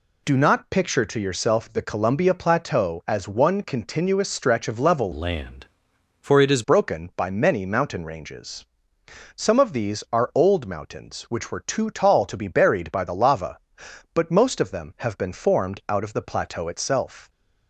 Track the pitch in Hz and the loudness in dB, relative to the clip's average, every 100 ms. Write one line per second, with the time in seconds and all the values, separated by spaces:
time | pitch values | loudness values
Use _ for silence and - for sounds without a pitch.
0 | _ _ - 135 151 240 _ 190 180 - | _ _ 0 4 4 2 _ -2 0 0
1 | 107 120 95 90 117 110 - - - 107 | 0 -2 -4 -2 2 0 0 -8 -6 -2
2 | 110 143 180 180 170 165 - 135 92 82 | 0 2 2 2 0 0 2 0 0 -4
3 | - 107 95 104 151 202 - 123 - 156 | -4 -4 -4 2 2 2 -4 -6 -4 -4
4 | 185 190 190 - 131 117 - 110 151 160 | 0 0 -2 -2 0 0 -2 0 0 2
5 | 101 76 87 82 65 64 - _ _ _ | -2 -4 -4 -4 -8 -16 -20 _ _ _
6 | _ _ - 143 135 135 110 185 208 80 | _ _ 4 4 6 2 4 2 2 -8
7 | 87 - 92 98 160 127 92 110 143 101 | -8 -6 -4 0 0 0 -2 -2 -2 -6
8 | 80 80 73 64 - - _ _ _ _ | -10 -12 -14 -16 -16 -18 _ _ _ _
9 | _ - - - - 233 262 131 101 104 | _ -20 -20 -4 2 4 2 0 -4 -6
10 | - 117 120 - 180 190 104 82 71 73 | -2 -2 0 4 4 2 -2 -10 -10 -16
11 | 58 - - 117 - 95 - - 220 - | -14 -16 -8 -8 -6 -8 -6 -4 -4 2
12 | 196 156 101 98 101 135 180 101 85 95 | 4 4 2 -4 -2 4 4 2 -2 -4
13 | 90 90 123 127 87 - _ _ - - | -4 2 2 2 -2 -10 _ _ -20 -20
14 | _ - 165 170 262 - 117 90 76 - | _ -2 2 4 2 0 -4 -6 -10 -6
15 | 120 - 92 - 196 170 92 101 - 101 | -6 -4 -6 -2 0 2 0 -6 -4 -4
16 | 104 - - 98 87 - 85 - - 135 | -2 -6 -4 -6 -4 -6 -8 -6 -2 -2
17 | - - - _ _ _ | -2 -10 -20 _ _ _